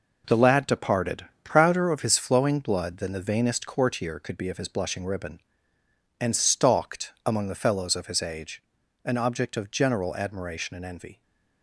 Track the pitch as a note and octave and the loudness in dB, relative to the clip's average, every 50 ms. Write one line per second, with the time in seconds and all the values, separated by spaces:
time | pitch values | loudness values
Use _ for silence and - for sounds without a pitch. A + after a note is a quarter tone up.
0 | _ _ _ _ _ - A#2+ A2+ B2 B2+ C3+ C#3+ C3+ - B2 - - - G#2 F#2 | _ _ _ _ _ 2 4 6 6 6 6 4 2 0 -4 -2 0 0 0 2
1 | F2+ E2 E2+ - - - _ _ _ - - D3+ D#3+ F3 F3+ F3+ F3+ F3+ D#3 C3 | 2 -2 -4 -8 -10 -20 _ _ _ 4 6 6 6 8 4 2 0 0 0 -2
2 | - A#2 - - - - C3 B2+ C#3 C#3+ C#3+ C#3+ C3+ - G2+ F2+ E2+ F2 E2+ F#2+ | 0 0 0 0 2 4 4 4 4 4 0 0 0 0 -2 0 -2 -4 -6 -6
3 | G2+ F#2 G2 F#2+ F#2 G#2+ G#2 A2+ A#2+ A#2+ A#2 - - - - - C3 B2+ - - | -6 -4 -4 -4 -2 0 0 2 2 0 0 -2 -8 -6 0 0 0 0 0 -4
4 | - E2 D#2+ D2+ - - F#2 - F2 F#2 F2 - G2+ - _ G2+ F#2 F2+ - F#2 | -6 -6 -8 -8 -10 -10 -8 -6 -6 -6 -6 -6 -10 -6 _ -4 -4 -4 -6 -6
5 | F2+ F#2 G2 F2+ - E2 D#2+ E2 _ _ _ _ _ _ _ _ _ _ _ _ | -4 -6 -6 -6 -6 -10 -12 -14 _ _ _ _ _ _ _ _ _ _ _ _
6 | _ _ _ _ A#2+ A#2 A2 - - - - _ - C3+ A2+ F2+ D#2 _ - - | _ _ _ _ -2 0 0 0 0 0 2 _ 6 6 6 4 0 _ -12 -12
7 | - - _ _ _ B2 A2+ G#2+ G2+ G2 F2+ - - A#2+ G#2 F#2+ F2+ F2+ - F2+ | -12 -14 _ _ _ -2 -2 -2 -2 -4 -6 0 0 0 2 2 -2 -4 -4 -4
8 | F2 - F2+ - F2 E2 D#2+ D#2+ D#2 - - - _ _ _ _ _ _ _ _ | -4 -6 -4 -4 -4 -4 -8 -10 -10 -12 -14 -18 _ _ _ _ _ _ _ _
9 | _ - B2 A#2+ A#2 B2 A#2+ - B2+ - - A#2+ G2+ - - - C#3+ C3 B2 G2+ | _ -2 0 2 0 0 0 0 -4 -2 -2 -6 -6 -6 0 2 2 2 2 0
10 | F2+ F2+ - G2+ G2 G2 G#2 G2 F2+ F2 E2 E2 - - F2+ F2+ F2+ F2+ F2+ E2+ | -2 -2 -2 -4 -6 -6 -6 -8 -8 -8 -6 -6 -8 -8 -8 -10 -10 -10 -10 -12
11 | - - - _ _ _ _ _ _ _ _ _ | -14 -16 -18 _ _ _ _ _ _ _ _ _